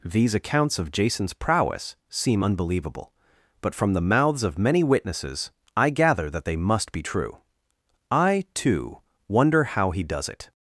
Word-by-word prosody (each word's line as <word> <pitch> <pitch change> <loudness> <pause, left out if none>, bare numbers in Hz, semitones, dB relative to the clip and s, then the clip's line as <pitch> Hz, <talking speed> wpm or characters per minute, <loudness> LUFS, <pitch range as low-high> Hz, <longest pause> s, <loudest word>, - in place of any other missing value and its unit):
These 110 +7 +1
accounts 145 +4 +1
of 80 -5 -5
Jason's 100 0 0
prowess - - 0
seem 110 -7 0
unbelievable; 90 -2 -3 0.5
but - - -3
from 100 -2 +1
the 90 - 0
mouths 130 - +3
of 110 - -2
many 140 - +3
witnesses 95 - -1 0.2
I 140 - +4
gather 150 - +3
that - - -8
they 85 - -3
must 100 +5 0
be - - -6
true. - - -5 0.7
I, 190 +4 +3
too, - - -1 0.3
wonder 150 +9 +5
how 100 -7 0
he 95 +1 -4
does 80 - -5
it. - - -14
105 Hz, 160 wpm, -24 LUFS, 90-145 Hz, 0.7 s, wonder